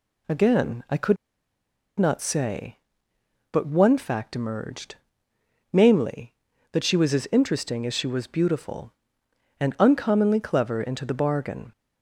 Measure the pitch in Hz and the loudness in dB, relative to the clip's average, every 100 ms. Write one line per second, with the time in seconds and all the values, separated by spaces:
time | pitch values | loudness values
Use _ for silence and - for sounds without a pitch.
0 | _ _ - 151 214 226 - 117 - 151 | _ _ -8 2 4 4 0 -6 -4 -4
1 | - 196 _ _ _ _ _ _ _ - | 0 -2 _ _ _ _ _ _ _ 0
2 | 175 - - 156 123 101 - - _ _ | 0 0 -4 -4 -4 -6 -10 -18 _ _
3 | _ _ _ _ _ 156 147 156 208 269 | _ _ _ _ _ -4 0 4 4 4
4 | - 113 107 120 113 110 - - - - | 0 -6 -4 -8 -6 -6 -10 -14 -16 -20
5 | _ _ _ _ _ _ _ 180 226 196 | _ _ _ _ _ _ _ 4 6 6
6 | 113 - 120 _ _ _ _ 165 - 180 | 0 -8 -18 _ _ _ _ -4 0 2
7 | 156 139 - 240 269 151 - 120 120 - | 2 0 0 0 2 -2 -4 -6 -4 -4
8 | 135 127 120 160 170 151 - - 120 _ | -4 -6 -4 -2 0 -2 -6 -12 -14 _
9 | _ _ _ _ _ _ 139 - 214 285 | _ _ _ _ _ _ -4 4 4 4
10 | - 208 208 214 - 143 117 113 120 131 | 2 2 2 0 0 -2 0 -4 -6 -8
11 | 131 127 147 147 135 - - _ _ _ | -6 -2 -2 -2 -6 -10 -14 _ _ _